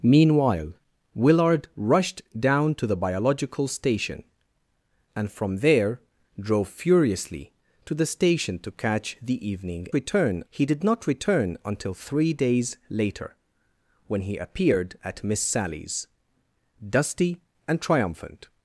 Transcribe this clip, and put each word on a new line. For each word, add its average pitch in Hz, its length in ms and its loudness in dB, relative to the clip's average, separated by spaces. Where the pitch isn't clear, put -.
Meanwhile, 135 720 4
Willard 165 640 4
rushed 139 460 0
down 143 360 2
to - 120 -4
the 104 80 0
biological 110 720 -2
station - 560 -4
and 104 160 -4
from 98 260 -4
there 120 420 2
drove 104 280 0
furiously 123 840 0
to - 80 -8
the 156 120 0
station 165 540 0
to 104 120 -12
catch - 500 -4
the 123 260 -4
evening 92 460 -6
return. 135 560 0
He - 160 -2
did 147 180 0
not 220 240 0
return 135 560 0
until 104 300 -6
three 156 400 -2
days 123 440 0
later, - 480 -4
when 101 140 -2
he 98 160 -6
appeared 92 680 0
at - 200 -10
Miss 104 180 -2
Sally's, 80 640 -6
dusty 156 520 0
and 160 140 0
triumphant. - 680 -2